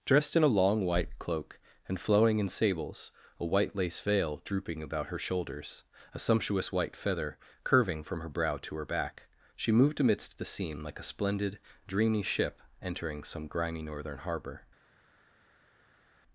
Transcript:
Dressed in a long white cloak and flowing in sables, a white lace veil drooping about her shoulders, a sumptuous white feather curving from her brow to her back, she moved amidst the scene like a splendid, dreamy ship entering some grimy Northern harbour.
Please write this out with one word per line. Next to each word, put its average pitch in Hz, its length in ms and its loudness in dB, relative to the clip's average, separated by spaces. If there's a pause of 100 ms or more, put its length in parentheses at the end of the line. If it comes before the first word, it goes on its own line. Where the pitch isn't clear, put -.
Dressed 147 300 4
in 165 80 6
a 151 40 6
long 101 360 4
white 87 360 0
cloak - 400 -4 (280)
and 95 120 -2
flowing 107 400 4
in 101 100 0
sables, 82 600 0 (280)
a 87 60 -2
white 95 300 2
lace 92 240 0
veil 90 440 0
drooping 87 380 -4
about 76 260 -4
her 87 100 -6
shoulders, 80 680 -6 (300)
a - 60 -8
sumptuous 107 520 2
white 90 240 -2
feather 85 420 -4 (260)
curving 95 400 2
from 85 180 -6
her 80 80 -8
brow 76 320 -2
to - 140 -8
her 78 100 -6
back, 78 420 -6 (300)
she - 160 0
moved 139 260 4
amidst 113 380 2
the - 80 -6
scene 80 380 -4
like 76 160 -8
a - 100 -2
splendid, 101 500 -2 (260)
dreamy 107 360 2
ship - 400 -2 (200)
entering 80 440 -6
some 78 220 -4
grimy 82 340 -4
Northern 73 380 -8
harbour. 78 460 -8 (1700)